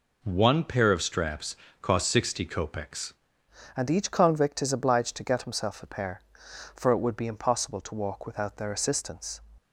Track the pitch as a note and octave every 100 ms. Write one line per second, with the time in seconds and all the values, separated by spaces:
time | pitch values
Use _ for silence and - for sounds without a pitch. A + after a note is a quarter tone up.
0 | _ _ G#2+ F2+ A2+ D3+ - B2+ A2 F2+
1 | - - D#2 D2+ - - - _ - F#2
2 | - A#2+ - - F2+ - D#2 - - -
3 | - _ _ _ _ - - - B2+ F3
4 | - - E3+ D#3 D3 - C#3 C3 C3 A#2+
5 | A#2+ - - B2 - - G#2+ - - -
6 | G2 F2+ _ _ - - - - C3 A2
7 | A#2+ A2 A2+ G#2+ - A#2 - G2+ - A2
8 | G2+ - - A2 G#2 - G#2+ G2+ - C#3+
9 | - E2+ - - - - _